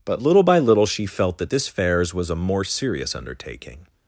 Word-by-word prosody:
But - - -5
little 180 +7 +5
by 180 -1 +5
little 110 -7 +4
she 105 0 -3
felt 95 -3 -3
that - - -7
this 135 +1 -1
fairs 90 -2 -1
was 90 -1 -5
a - - -2
more 95 +3 -2
serious 95 - -4
undertaking. 65 +5 -14
95 Hz, 205 wpm, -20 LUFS, 90-110 Hz, -, little